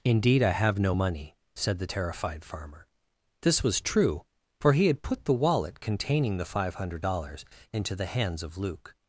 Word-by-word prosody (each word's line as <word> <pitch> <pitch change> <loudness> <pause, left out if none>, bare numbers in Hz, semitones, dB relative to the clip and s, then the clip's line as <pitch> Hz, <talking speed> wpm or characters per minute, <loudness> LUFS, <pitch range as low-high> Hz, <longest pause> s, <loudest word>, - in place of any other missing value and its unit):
"Indeed 125 +2 +5
I 125 - +5
have 105 -1 +2
no 95 -2 +2
money," 85 -5 -2 0.2
said 100 -3 -1
the 95 - -5
terrified 85 -3 -5
farmer. 75 -2 -14 0.5
This - - +4
was - - +2
true, - - +1 0.3
for 145 -1 +7
he 185 +7 +5
had 150 -4 +1
put 260 0 -5
the 140 - +4
wallet 155 +5 +1
containing 115 +1 0
the 90 - -4
five 95 -1 -3
hundred 85 -4 -7
dollars 80 -6 -5 0.3
into 105 -3 -3
the 95 0 -4
hands 90 -7 -2
of 80 +2 -11
Luke. 95 -4 -7
95 Hz, 185 wpm, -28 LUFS, 85-125 Hz, 0.5 s, for